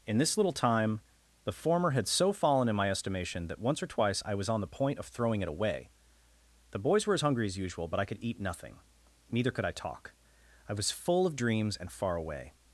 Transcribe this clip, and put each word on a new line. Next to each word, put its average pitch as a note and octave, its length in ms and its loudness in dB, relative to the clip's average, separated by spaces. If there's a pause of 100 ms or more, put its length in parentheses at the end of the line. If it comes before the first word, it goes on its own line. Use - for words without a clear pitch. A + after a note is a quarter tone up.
In G#2+ 100 2
this D#3 200 2
little G3 140 4
time A2 500 2 (420)
the G#2+ 80 -2
former E3+ 400 2
had B2 160 0
so F#3 240 4
fallen C#3 380 4
in G#2+ 60 2
my G2+ 160 2
estimation F#2 560 -4
that E2+ 120 -8
once B2+ 220 -2
or F#3 60 -6
twice G#2 360 2
I G#2 120 -2
was G2 120 -2
on A2 140 0
the G2 60 -4
point - 320 -2
of - 80 -10
throwing A#2 340 0
it F2+ 60 -2
away. D#2 420 -4 (800)
The G#2 100 -8
boys F3+ 280 2
were G3+ 80 2
as D3 80 0
hungry B2+ 240 2
as F#2 100 -4
usual, F2 320 -4
but F#2+ 100 -2
I G2 60 2
could - 180 -6
eat A#2 180 -6
nothing. F2+ 400 -6 (500)
Neither A#2+ 200 2
could G#2+ 140 -4
I F2 80 -2
talk. - 400 -10 (560)
I G#2 60 -4
was G#2 160 -2
full F3+ 360 2
of D#3+ 100 -2
dreams A2 420 0
and F#2 120 -10
far F#2 260 -2
away. D#2 360 -6 (220)